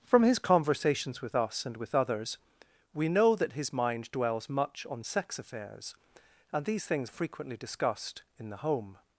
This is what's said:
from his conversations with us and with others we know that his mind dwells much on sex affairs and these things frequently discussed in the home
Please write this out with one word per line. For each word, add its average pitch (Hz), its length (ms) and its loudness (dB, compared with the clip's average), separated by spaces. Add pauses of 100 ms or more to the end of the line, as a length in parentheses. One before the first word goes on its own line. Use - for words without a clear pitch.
from 240 200 8
his 233 160 6
conversations 147 800 2
with 120 140 -8
us 113 300 0
and 117 120 -6
with 113 180 -6
others 120 420 0 (560)
we 156 140 0
know 220 300 6
that 175 160 -2
his - 180 -4
mind 120 400 -2
dwells 117 380 -2
much 139 400 -2
on 117 160 -8
sex - 340 -4
affairs - 580 -12 (560)
and 147 140 -2
these 214 200 -2
things 139 260 -2
frequently 131 500 -6
discussed - 680 -2 (160)
in 110 120 -10
the 101 80 -10
home 113 420 -2 (180)